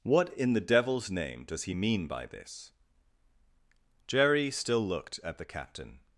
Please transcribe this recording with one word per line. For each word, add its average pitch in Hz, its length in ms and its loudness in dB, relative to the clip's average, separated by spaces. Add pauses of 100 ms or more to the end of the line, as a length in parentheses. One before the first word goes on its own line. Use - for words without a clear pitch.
What 170 300 2
in 123 200 0
the 110 80 2
devil's 120 500 4
name 67 320 -4
does - 200 -8
he 92 120 -4
mean 95 340 0
by 62 180 -6
this?" - 460 -16 (1400)
Jerry 143 420 4
still 117 380 0
looked 87 380 -4
at 82 140 -6
the 82 60 -8
captain. 64 540 -12 (180)